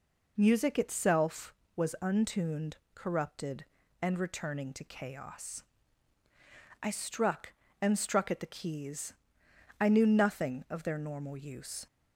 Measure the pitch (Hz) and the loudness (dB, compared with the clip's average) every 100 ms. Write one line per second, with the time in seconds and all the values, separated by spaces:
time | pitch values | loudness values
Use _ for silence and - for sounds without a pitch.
0 | _ _ _ - 208 233 294 269 233 - | _ _ _ 4 6 6 4 0 -2 2
1 | 196 160 160 - - _ _ - 165 - | 4 4 2 -2 -16 _ _ -4 -2 -2
2 | 185 202 220 208 165 151 156 - _ - | 0 2 2 0 -2 -2 -6 -10 _ -10
3 | 185 170 147 - 143 131 - _ _ _ | -2 -2 -2 -6 -8 -8 -14 _ _ _
4 | 180 180 180 - 160 143 135 - - - | -2 -2 -4 -4 -6 -6 -8 -10 -16 -12
5 | 131 135 - - - - _ _ _ _ | -12 -10 -14 -14 -12 -14 _ _ _ _
6 | _ _ _ _ _ - - - 214 - | _ _ _ _ _ -20 -20 -8 -6 -6
7 | - - 220 156 - _ _ _ 202 208 | -10 0 0 0 -12 _ _ _ 0 0
8 | - 202 196 180 - - 175 151 139 147 | 2 2 2 -4 -6 -8 -6 -6 -8 -8
9 | - - _ _ _ _ - _ 208 214 | -10 -14 _ _ _ _ -20 _ 6 6
10 | 220 214 208 - 151 127 - 165 165 151 | 8 6 4 2 -4 -4 -8 -6 -4 -4
11 | 151 143 143 139 143 127 - - - _ | -6 -6 -8 -10 -12 -12 -10 -12 -12 _
12 | _ | _